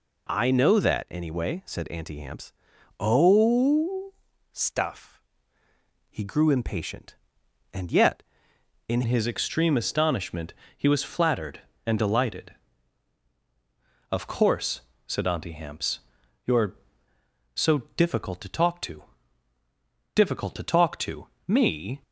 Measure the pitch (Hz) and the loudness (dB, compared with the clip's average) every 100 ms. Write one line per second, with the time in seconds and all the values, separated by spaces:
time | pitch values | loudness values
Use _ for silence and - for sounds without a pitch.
0 | _ _ - 90 123 127 143 220 113 64 | _ _ -6 0 2 4 6 4 4 0
1 | - 87 85 82 85 180 - - 80 85 | -4 -6 -4 -2 -2 -4 -6 -6 -6 -6
2 | 76 73 71 71 - _ _ _ _ _ | -8 -10 -10 -12 -14 _ _ _ _ _
3 | 107 123 175 208 226 240 269 302 330 381 | 2 4 6 6 4 4 2 2 0 -4
4 | 392 _ _ _ _ - - - 87 - | -10 _ _ _ _ -8 -6 -4 -6 -8
5 | - _ _ _ _ _ _ _ _ _ | -20 _ _ _ _ _ _ _ _ _
6 | _ - 101 147 156 135 - 90 - - | _ -8 -4 2 2 2 0 -4 -6 -12
7 | - _ _ _ _ _ _ 95 90 160 | -16 _ _ _ _ _ _ -8 -2 2
8 | 220 - _ _ _ _ _ _ - 120 | 2 0 _ _ _ _ _ _ -4 -2
9 | 120 123 110 - - - 165 135 - - | 0 0 -2 -4 -4 0 2 2 0 0
10 | 156 113 - 85 82 - - _ 143 143 | 0 0 -4 -6 -6 -12 -20 _ 0 0
11 | - - 165 113 78 - _ _ - 110 | -2 0 0 0 -6 -12 _ _ -2 0
12 | 104 110 127 87 - - _ _ _ _ | 2 2 0 -6 -16 -20 _ _ _ _
13 | _ _ _ _ _ _ _ _ _ _ | _ _ _ _ _ _ _ _ _ _
14 | _ 95 - - 208 107 - - _ _ | _ -6 -6 0 2 2 -4 -10 _ _
15 | - - 92 85 85 78 73 76 - - | -8 -4 -2 -2 -6 -10 -12 -8 -8 -8
16 | _ _ _ _ - 123 104 - _ _ | _ _ _ _ 0 2 2 -4 _ _
17 | _ _ _ _ _ - - 151 - - | _ _ _ _ _ -2 2 0 -2 0
18 | 170 113 - 92 - - 170 170 - 78 | 0 0 -4 -8 -8 -2 -2 -2 -12 -12
19 | - _ _ _ _ _ _ _ _ _ | -18 _ _ _ _ _ _ _ _ _
20 | _ - 196 135 95 - - 170 170 - | _ 2 2 2 -4 -6 0 4 4 0
21 | - 76 - _ - 233 185 78 95 139 | -8 -8 -12 _ -2 2 2 0 -8 -10
22 | _ | _